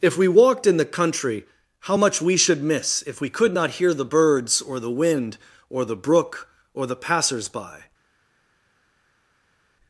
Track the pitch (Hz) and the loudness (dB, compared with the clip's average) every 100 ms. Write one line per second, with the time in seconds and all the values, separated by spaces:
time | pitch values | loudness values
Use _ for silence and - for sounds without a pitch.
0 | 175 160 190 180 254 254 208 170 143 - | 2 2 4 6 6 4 2 2 0 0
1 | 170 - 131 107 - _ _ _ - 196 | -2 -2 -4 -6 -10 _ _ _ -4 2
2 | 202 - 165 180 - 156 147 147 - - | 2 2 0 2 2 2 0 -2 -2 -6
3 | - 123 143 - 226 180 156 - 180 151 | -8 -8 -8 0 0 2 -4 0 -2 0
4 | 127 151 160 139 117 - - 131 117 120 | 0 2 4 2 0 -4 -4 -8 -6 0
5 | 165 151 113 - - _ _ 127 113 107 | 0 0 -4 -10 -20 _ _ -6 -4 -4
6 | 139 165 151 - - _ _ - 127 127 | 2 2 2 -12 -18 _ _ -10 -8 -8
7 | - 165 151 123 104 117 90 76 - _ | -2 0 0 -4 -8 -12 -14 -20 -20 _
8 | _ _ _ _ _ _ _ _ _ _ | _ _ _ _ _ _ _ _ _ _
9 | _ _ _ _ _ _ _ _ | _ _ _ _ _ _ _ _